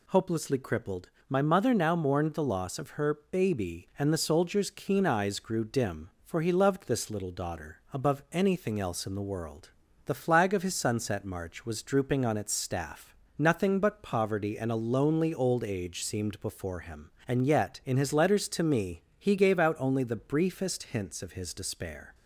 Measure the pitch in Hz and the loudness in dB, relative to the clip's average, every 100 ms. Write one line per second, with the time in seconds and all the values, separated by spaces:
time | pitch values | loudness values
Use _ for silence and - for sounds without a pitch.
0 | _ 185 180 160 - 135 - 113 - 92 | _ 2 2 -4 0 -4 0 -4 -2 -8
1 | - _ _ 135 151 170 247 233 160 175 | -8 _ _ 0 4 4 4 4 2 2
2 | 143 139 156 151 143 92 92 - 139 - | 2 2 0 0 -2 -2 -4 -8 -10 -2
3 | 147 151 _ 185 190 143 90 85 - - | -2 -2 _ 0 2 0 -4 -6 -16 0
4 | 143 156 - 160 175 208 190 - - 196 | 2 2 2 2 2 0 -2 -8 0 2
5 | 185 113 101 101 - 113 110 135 110 78 | 2 2 0 -4 -4 -4 0 0 0 -2
6 | 82 _ - 170 170 180 196 190 - 113 | -12 _ -6 -2 2 4 4 2 -2 -2
7 | - 104 92 90 87 82 76 - _ 135 | -2 -6 -6 -6 -6 -8 -12 -20 _ 0
8 | 143 139 - 165 196 175 - 107 92 85 | 0 0 -4 0 2 2 -2 -2 -2 -4
9 | 104 98 98 95 80 71 - _ _ _ | -6 -4 -4 -4 -6 -12 -20 _ _ _
10 | - 143 - 165 185 202 190 - 135 117 | -6 -4 4 4 6 2 -2 0 0 0
11 | - 101 98 90 82 - 117 107 - 139 | -2 -4 -4 -8 -8 -10 -8 -8 0 0
12 | 135 143 120 107 101 - - 95 78 - | 2 0 0 -2 -4 -6 -4 -6 -6 -12
13 | - _ _ - 151 - 196 196 208 - | -20 _ _ 2 2 4 2 4 2 -2
14 | - 120 107 107 104 107 113 113 113 127 | -4 0 0 0 -2 -2 -2 -2 0 2
15 | 147 160 160 156 127 123 110 95 87 - | 2 2 0 2 2 2 0 -4 -4 -6
16 | - 107 107 - 110 - 98 90 85 76 | -6 -2 -2 -4 -8 -6 -6 -6 -10 -14
17 | 76 _ - 123 131 147 98 - - 131 | -16 _ -2 0 4 2 2 -6 -2 0
18 | 139 147 180 208 - - 165 131 92 85 | 2 2 4 4 0 -2 2 2 -2 -8
19 | _ _ 196 196 196 180 160 - 135 135 | _ _ 0 4 4 6 2 2 0 0
20 | 123 107 - 143 185 - 185 - - 117 | 0 -4 -2 0 0 -2 -6 -6 -6 -6
21 | 95 - 95 - 90 - 95 - 87 76 | -6 -10 -10 -8 -10 -8 -10 -8 -10 -10
22 | - _ | -16 _